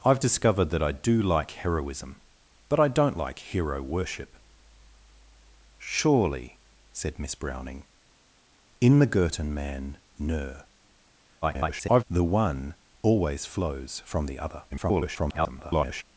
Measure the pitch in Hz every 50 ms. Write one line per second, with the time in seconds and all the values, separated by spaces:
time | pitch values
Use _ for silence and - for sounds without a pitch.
0 | - 131 135 131 - 120 - - - 117 98 98 90 76 85 78 78 73 71 -
1 | - 117 117 113 104 92 85 78 76 - - - - 90 85 78 71 69 69 -
2 | 69 67 67 - - _ _ _ _ _ _ _ _ _ 147 151 151 143 123 156
3 | 143 139 90 82 76 65 65 - - - - 92 82 76 69 69 67 67 78 90
4 | 85 - - - - - - - _ _ - _ _ - - - - - - -
5 | - - - - - - - - _ - - _ - - _ - - - - -
6 | - 156 143 127 101 78 69 64 62 64 - _ _ _ _ _ _ _ _ -
7 | - 78 71 - 76 71 - _ - 71 64 64 65 65 67 69 - _ _ _
8 | _ _ _ _ _ _ _ _ _ _ _ _ _ _ _ _ 123 123 139 143
9 | 143 113 - 101 90 80 - - 78 76 73 73 71 71 69 67 67 69 73 -
10 | _ _ _ - 73 78 80 76 69 65 65 71 - _ _ _ _ _ _ _
11 | _ _ _ _ _ _ _ _ 82 78 73 69 - 80 78 - - - 117 127
12 | 113 _ 85 87 87 85 92 107 113 87 71 65 67 73 - _ _ _ _ _
13 | - 110 113 104 85 76 71 69 - - - 101 90 78 69 67 67 - - -
14 | - - - 85 76 67 69 64 73 73 - - - _ - - - 87 98 87
15 | 71 - - - 82 73 - - 80 - 64 - - 76 80 78 69 64 - -
16 | - _ _